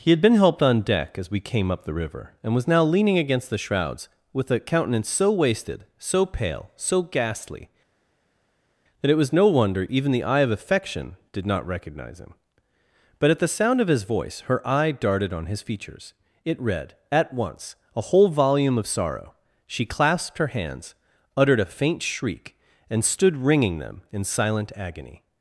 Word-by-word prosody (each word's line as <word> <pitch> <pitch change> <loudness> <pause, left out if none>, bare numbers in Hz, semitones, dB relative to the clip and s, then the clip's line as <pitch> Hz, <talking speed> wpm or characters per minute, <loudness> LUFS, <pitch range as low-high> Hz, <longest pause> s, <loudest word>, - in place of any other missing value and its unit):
He - - 0
had 165 -1 +6
been 215 +2 +8
helped 190 -8 +5
on 125 -5 +5
deck 100 - -2
as 95 - -9
we 105 - -3
came 100 -1 -2
up 90 - -4
the 75 - -6
river, 80 -2 -8
and 110 +1 -2
was 125 -1 -1
now 165 0 +5
leaning 185 +4 +4
against 130 -5 -1
the 105 - -1
shrouds, 90 -10 -4 0.2
with 130 -1 -3
a 120 -3 +2
countenance 120 -10 -1
so 195 - +3
wasted, 145 - -1
so 185 +1 +1
pale, 190 - -7
so 185 -1 0
ghastly, 115 - -5 1.3
that 140 - +1
it 150 - +5
was 150 -4 +1
no 190 +6 +7
wonder 100 - +2
even 135 +2 +1
the 120 -2 0
eye 140 +3 +2
of 130 -5 +2
affection 100 - -3 0.2
did 100 - -7
not 100 -4 -2
recognize 80 -8 -10
him. - - -20 0.8
But 145 +2 +5
at 165 - -2
the 175 - +2
sound 225 +9 +2
of 235 - +1
his 140 -10 +2
voice, - - -5
her 125 -1 -1
eye 145 +5 +2
darted 100 -7 -1
on 80 -2 -7
his 105 +3 -6
features: 105 -1 -11 0.3
it 165 -5 -4
read, 95 - -4 0.2
at - - +2
once, - - -6 0.2
a - - -2
whole 195 +3 +6
volume 140 -5 +2
of 105 - -3
sorrow; - - -4 0.3
she - - -4
clasped - - 0
her - - -1
hands, 65 -2 -7 0.4
uttered 135 -1 +5
a 100 - +1
faint 145 - -2
shriek, - - -5 0.3
and 110 0 -1
stood 190 0 +4
wringing 130 - +2
them 95 +5 -13
in 100 -2 -5
silent 105 +2 -1
agony. 90 -4 -12
125 Hz, 185 wpm, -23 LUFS, 100-160 Hz, 1.3 s, been